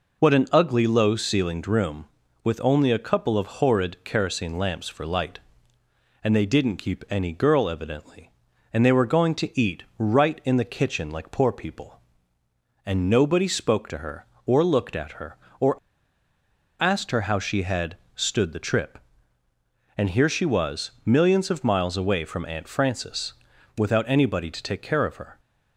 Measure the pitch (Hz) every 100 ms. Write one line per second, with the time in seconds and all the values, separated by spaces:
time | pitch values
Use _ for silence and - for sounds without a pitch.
0 | _ _ 156 139 - 156 170 120 117 113
1 | 107 110 - 101 87 82 80 110 90 76
2 | - _ _ _ 113 113 123 143 139 110
3 | - 202 - 107 95 - 143 107 92 -
4 | - 113 92 - 85 82 98 80 - -
5 | 78 90 82 - _ _ _ _ _ _
6 | _ _ 107 107 101 139 127 87 - 92
7 | - 101 90 82 139 151 98 82 73 76
8 | - - - _ _ _ _ 113 123 127
9 | 117 160 165 156 - - 107 80 - -
10 | 107 123 156 151 131 127 113 - 135 -
11 | 78 80 - - 127 - 80 - 73 -
12 | _ _ _ _ _ _ _ _ - 95
13 | 92 117 147 175 185 - - 107 - 76
14 | 78 73 _ _ - 131 175 135 - 85
15 | 73 - 80 - _ _ 135 - _ _
16 | _ _ _ _ _ _ _ _ 170 196
17 | - 120 98 104 - 101 90 92 82 -
18 | _ - - - 90 - - 113 76 -
19 | _ _ _ _ _ _ _ _ _ -
20 | 101 92 151 - 175 104 76 73 - _
21 | - 131 180 190 185 170 120 98 90 92
22 | 95 92 78 90 80 80 - - 135 117
23 | - - - - _ _ _ - 104 110
24 | 113 139 131 92 82 - - 101 - 156
25 | 95 - - - _ _ _